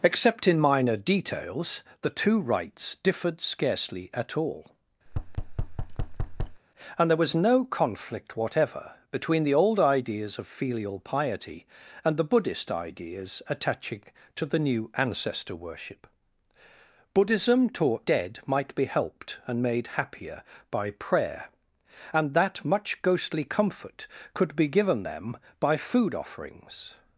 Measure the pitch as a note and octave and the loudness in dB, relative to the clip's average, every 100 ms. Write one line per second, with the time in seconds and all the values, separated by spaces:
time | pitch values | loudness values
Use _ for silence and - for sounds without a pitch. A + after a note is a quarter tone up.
0 | F3+ - A#3+ A3 G3 D#3+ D3 C#3 B2 A2 | 4 4 2 4 4 6 6 6 4 2
1 | G2+ F3 - F#2+ E2 A2 E3+ - - - | 2 0 0 -6 -6 -6 -6 -8 -12 -6
2 | - - G3+ A3 C3 G2 E2+ - - - | -4 0 2 2 2 0 -2 -6 -6 0
3 | F#3 F3+ F3 E3 - - C#3 G2 - F#2 | 0 0 -4 -2 -4 0 0 0 -4 -8
4 | F#2 B2 - D3 D#3+ - - _ _ _ | -6 -6 -2 -2 -2 -6 -14 _ _ _
5 | - - - - - - - - - - | -6 -6 -4 -8 -6 -4 -4 -4 -6 -6
6 | - - - - - - _ _ - - | -6 -4 -6 -4 -6 -6 _ _ -12 0
7 | E3 D#3+ D#3+ E3 G#3 B3+ B3+ - D3 G2 | 4 4 4 2 4 4 2 0 0 0
8 | - A2 - A2+ A2 D#3+ C#3+ - - - | -8 -10 -8 -4 0 2 0 -2 -14 -20
9 | _ C3+ - D#3+ D3+ C#3 G3+ G#3+ D3 C#3 | _ -6 0 2 4 4 4 4 4 2
10 | A#2+ G#2+ G#2+ A2 G2+ - C3 A#2 G2+ G2 | 0 -4 -4 -8 -12 -6 -4 -2 -4 -8
11 | - C#3 D3 G2 - D#2 _ - - - | -4 -2 -2 -4 -8 -14 _ -20 -20 -4
12 | D#3+ D3+ D#3 A#3+ E3+ F2 - F2 E2+ - | -2 0 4 4 2 -4 -4 -4 -6 -10
13 | E2+ F#2 F#2 - - D3 - A#2 - G#2 | -10 -8 -8 -10 -6 -2 -2 -4 -6 -10
14 | - _ - - D3 C#3+ D3 A#2 A2 - | -12 _ -16 -8 -2 0 2 0 -2 0
15 | C3 F#2+ A2 - - F2 E2+ D2 - - | 0 0 -4 -6 -8 -10 -10 -12 -14 -18
16 | - _ _ _ _ _ - - _ _ | -20 _ _ _ _ _ -20 -20 _ _
17 | _ G3 G3 G#3+ - B3+ B3 - D3+ A2+ | _ 4 4 4 4 4 4 2 2 2
18 | - C#3 F2+ - - C#3 C3+ - C3 D#3 | 2 2 0 -8 -2 0 0 -2 0 0
19 | F2 _ - - - A#2+ B2 A#2+ A#2 - | -2 _ -16 -12 -4 0 2 0 -2 -4
20 | C3+ - E2 D#2 - - _ G#2+ G#2 - | -4 -8 -12 -12 -16 -20 _ -4 -4 -8
21 | - E3+ F2+ C#2+ - _ _ _ _ - | 0 2 2 -4 -14 _ _ _ _ -20
22 | - D#3 D3+ D3+ F#3 - - G3+ - - | -2 0 2 2 2 0 0 0 0 -2
23 | F3+ F3+ - D#3 D3 - G#3 - - - | 2 2 0 -4 -2 0 0 -2 -14 -16
24 | - - - - F3 C#3+ D3+ E3 G3+ B2+ | -18 -18 -14 -2 -2 2 2 4 2 0
25 | E2 D#2 G#2 A#2 - _ C#3+ D#3 - B3+ | -2 -6 -8 -10 -16 _ 0 2 2 2
26 | G3+ F2+ - - D2 - - - - - | 2 -2 -8 -12 -12 -14 -18 -16 -16 -18
27 | _ | _